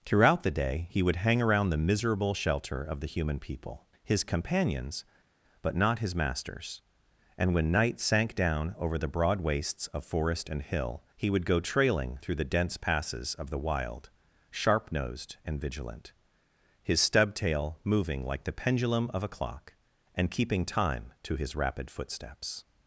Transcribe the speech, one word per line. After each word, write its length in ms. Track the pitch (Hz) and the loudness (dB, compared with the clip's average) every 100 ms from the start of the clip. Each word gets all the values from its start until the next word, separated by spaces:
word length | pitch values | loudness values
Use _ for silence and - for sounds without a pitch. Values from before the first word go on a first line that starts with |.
Throughout 380 | - 104 123 170 | 4 6 8 6
the 80 | - | 0
day 360 | 73 67 76 85 | 0 0 -2 -2
he 140 | 101 | 2
would 140 | 90 87 | 4 4
hang 240 | 107 120 | 4 4
around 280 | 117 104 101 | 4 4 4
the 80 | 78 | 2
miserable 560 | 80 104 117 101 101 | 4 2 2 0 0
shelter 500 | 98 - 69 - 65 | 0 0 0 -2 -6
of 160 | 78 73 | -4 -6
the 80 | 76 | -4
human 320 | - 76 71 | -2 0 -2
people, 480 | - - - - _ _ | -6 -8 -8 -12 _ _
his 200 | - 190 | 0 0
companions, 800 | - 175 - 185 160 67 65 - - _ _ _ _ _ | 2 -2 0 0 2 0 -4 -10 -14 _ _ _ _ _
but 120 | 82 | -2
not 240 | 85 104 117 | 2 2 2
his 160 | 104 | -2
masters, 680 | 87 71 64 - - - - _ _ _ _ _ - | 0 -2 -2 -8 -12 -12 -14 _ _ _ _ _ -2
and 180 | 92 | 2
when 180 | 87 80 | 4 4
night 280 | 92 117 - | 4 2 0
sank 340 | - 107 113 | 0 2 2
down 400 | - 90 76 80 - | 0 0 2 -2 -4
over 200 | 85 80 | -2 -2
the 100 | 78 | -2
broad 320 | 85 85 101 | 2 2 2
wastes 460 | 80 71 73 - - | 0 0 -2 -8 -8
of 160 | 80 | -8
forest 440 | - 82 80 82 - | -4 0 0 -2 -4
and 140 | 76 | -6
hill 400 | 71 80 62 62 _ - | -4 -4 -2 -6 _ -4
he 140 | 104 | 0
would 160 | 98 87 | 0 2
go 120 | 85 | 0
trailing 600 | - 139 135 87 64 65 | 2 2 2 2 -2 -6
through 160 | - 80 | -4 -4
the 80 | |
dense 340 | 71 87 87 - | 0 0 0 -2
passes 580 | - 78 - 58 64 - | -2 -2 -2 -8 -8 -8
of 140 | 69 | -6
the 100 | 71 | -4
wild, 500 | 76 71 60 58 - _ _ _ _ | -2 -2 -4 -10 -16 _ _ _ _
sharp 420 | - - 107 - | -2 2 2 2
nosed 460 | 78 64 62 - - - | -4 -4 -8 -14 -12 -6
and 160 | 76 | -4
vigilant; 520 | 71 69 60 57 - _ _ _ _ _ _ _ | -4 -6 -10 -12 -18 _ _ _ _ _ _ _
his 180 | - 82 | 0 2
stub 360 | - 110 107 - | 4 4 4 2
tail 420 | 95 76 76 78 | 0 0 -2 -4
moving 420 | 101 104 80 67 65 | 0 2 2 -2 -2
like 180 | 69 | -4
the 80 | - | -6
pendulum 580 | - 127 123 120 117 120 | -4 0 0 0 0 0
of 80 | 95 | -2
a 60 | 104 | -6
clock, 460 | - 113 - - _ _ _ _ - | -6 -8 -8 -18 _ _ _ _ -2
and 160 | 90 | -2
keeping 340 | - 117 98 85 | 0 0 0 0
time 480 | - 90 62 60 _ | 0 0 -2 -8 _
to 140 | - 76 | -6 -4
his 180 | 71 | -4
rapid 380 | 76 67 - 62 | -2 -2 -4 -10
footsteps. 720 | - 65 - - - - - _ _ | -10 -8 -10 -12 -12 -12 -12 _ _